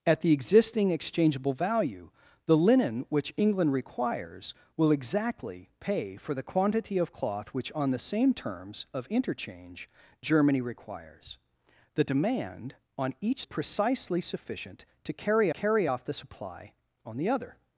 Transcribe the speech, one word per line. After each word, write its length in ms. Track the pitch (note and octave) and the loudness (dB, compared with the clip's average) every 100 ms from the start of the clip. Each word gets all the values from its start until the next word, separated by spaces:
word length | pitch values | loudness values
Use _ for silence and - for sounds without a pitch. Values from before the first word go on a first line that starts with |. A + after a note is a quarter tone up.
At 160 | - D#3 | 2 2
the 100 | F3 | 4
existing 580 | D3 A#2+ G#3 - A#2 G3 | 4 6 6 6 0 0
exchangeable 640 | D#3+ - - D#3+ C3+ C#3 | 0 -2 2 4 4 -2
value, 560 | C3 F3+ A3+ D#3+ F#2 F2+ _ _ _ - | -2 -2 0 -2 -4 -16 _ _ _ 4
the 100 | D#3 | 6
linen 480 | F3+ C4 E3+ A2+ - | 8 6 4 -2 0
which 260 | D3 - - | -2 0 0
England 340 | G#3+ G3 D#3+ | 2 4 2
requires, 840 | C3+ - - A#3+ E3 E2+ F#2 - - _ | 2 -4 -4 -2 -4 -8 -12 -14 -16 _
will 160 | - D#3 | 0 2
exactly 800 | D3 A#2+ G3 A#3 - A2+ F#2 F#2 _ | 2 0 -2 -2 -4 -10 -12 -18 _
pay 380 | - G3 G2+ F#2+ | -4 -4 -4 -10
for 160 | - | -6
the 100 | C3+ | -6
quantity 540 | - F#3 G3 A3 - F#3+ | -2 0 2 0 -2 -2
of 160 | E3 | -2
cloth 360 | - A#2 G2+ G#2+ | -2 -4 -4 -4
which, 220 | C3 - | -6 -4
on 180 | D#3 C#3 | -2 0
the 80 | B2+ | 0
same 340 | - G#3 C4+ | -2 2 2
terms 540 | B3 - F2+ F#2+ G#2+ - | 2 -4 -8 -12 -12 -8
of 100 | C3 B2 | -8 -2
interchange, 800 | A3 B3+ B2+ - F2 F2 F2 - _ - _ | -2 -2 -6 -8 -12 -16 -16 -18 _ -20 _
Germany 360 | - D#3 D3 C3+ | 2 4 6 4
requires. 760 | A#2+ A2+ - F2+ D#2+ D2+ - - _ _ _ _ _ | -2 -8 -12 -14 -14 -18 -18 -18 _ _ _ _ _
The 100 | - | -2
demand 720 | D3 C3+ G3 B3+ G2+ F#2 A#2 - _ - | 0 2 0 -2 -6 -10 -14 -16 _ -6
on 160 | C3 - | -6 -4
each 220 | G#3+ C4+ | -4 -4
precisely 800 | - - - - G#3+ C4+ - E3+ | -4 -4 -2 0 0 0 -2 -2
sufficient 640 | - - - G2+ G2 F2+ - _ | -2 -8 -8 -10 -10 -16 -20 _
to 80 | - | -10
carry 380 | - - A3 G3 | -6 0 2 2
carry 380 | - G#3 A3 E3 | 2 0 2 2
off 180 | B2 | -2
the 100 | - | -4
supply 600 | - - - F#2+ F2 G2+ _ _ _ | -8 -10 -14 -12 -12 -18 _ _ _
on 140 | A2+ A2+ | -12 -4
the 100 | F3+ | -2
other. 300 | C4 - - _ | -2 -4 -18 _